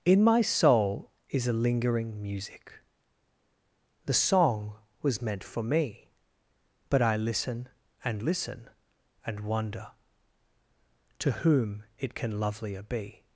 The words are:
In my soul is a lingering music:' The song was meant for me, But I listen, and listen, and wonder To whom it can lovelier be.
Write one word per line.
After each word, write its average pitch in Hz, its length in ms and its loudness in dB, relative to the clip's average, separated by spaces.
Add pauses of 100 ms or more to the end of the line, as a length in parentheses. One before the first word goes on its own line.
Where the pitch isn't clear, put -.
In 190 200 6
my 226 180 6
soul 117 720 2 (180)
is 123 180 -2
a 120 60 0
lingering 117 680 0
music:' - 500 -8 (1300)
The - 80 0
song 110 640 0 (240)
was 131 180 0
meant 104 220 -4
for - 180 -6
me, 120 480 -2 (800)
But 127 140 4
I 110 140 2
listen, 117 520 -4 (340)
and 107 200 -4
listen, 131 480 -4 (520)
and 104 180 -6
wonder 104 500 -4 (1300)
To 143 120 0
whom 113 520 0 (160)
it - 160 -6
can 107 240 -4
lovelier 104 420 -4
be. 107 440 -8 (100)